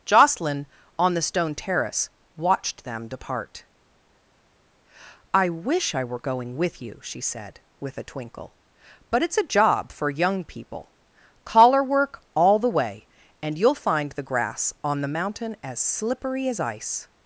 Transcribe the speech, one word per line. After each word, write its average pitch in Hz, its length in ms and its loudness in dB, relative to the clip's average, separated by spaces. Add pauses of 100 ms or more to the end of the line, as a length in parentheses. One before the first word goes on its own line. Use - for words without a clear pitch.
Jocelyn, 170 600 4 (300)
on 180 160 2
the 170 80 0
stone 160 340 0
terrace, 139 540 -2 (260)
watched - 480 -2
them 113 240 -8
depart. 123 580 -8 (1700)
"I 190 160 2
wish 208 440 -2
I 135 100 -2
were 120 160 -8
going 127 360 -6
with 165 260 -2
you," 117 200 -12
she - 180 -12
said 107 400 -10 (200)
with 135 180 -8
a 117 60 -10
twinkle, - 520 -14 (540)
"but 247 120 2
it's 339 160 -2
a 392 60 2
job 202 480 2
for 147 180 -2
young 175 340 0
people. - 480 -14 (520)
Collar 247 380 8
work 277 400 0 (120)
all 190 240 6
the 202 120 2
way, 113 380 -2 (340)
and 156 160 -4
you'll 240 160 6
find 151 380 -2
the 147 100 -6
grass 120 500 -2 (120)
on 143 180 -2
the 143 60 -2
mountain 202 540 -4
as 131 180 -10
slippery 262 680 -4
as 226 120 -4
ice." 113 480 -6 (180)